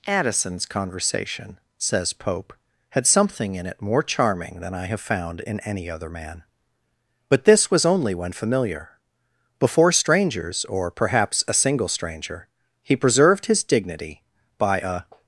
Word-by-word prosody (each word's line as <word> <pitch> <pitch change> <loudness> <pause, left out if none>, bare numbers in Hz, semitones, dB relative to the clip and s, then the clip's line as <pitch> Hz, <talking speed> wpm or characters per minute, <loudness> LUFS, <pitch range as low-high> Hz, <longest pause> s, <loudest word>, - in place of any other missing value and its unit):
'Addison's 115 - 0
conversation,' 95 -3 -5 0.2
says - - -1
Pope, - - -7 0.4
'had 130 - -2
something 195 - +4
in 90 0 -9
it 95 - -12
more 110 +8 0
charming 95 - -2
than 95 +1 -10
I 90 0 -8
have 110 +2 -6
found 85 -6 -5
in 105 -2 -8
any 95 -5 -8
other 80 -1 -10
man. 85 0 -14 0.9
But 135 -1 +2
this 215 0 +8
was 175 -3 +3
only 170 - +1
when 90 +1 -8
familiar; 110 - -3 0.7
before 165 +2 +4
strangers, 170 - +2
or, 95 -2 -5
perhaps, - - +1
a - - -3
single - - +3
stranger, 80 -3 -7 0.3
he 140 - +1
preserved 140 - +5
his 220 -1 +2
dignity 85 -7 -3 0.3
by 100 -2 0
a 90 0 -6
100 Hz, 145 wpm, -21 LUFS, 90-140 Hz, 0.9 s, this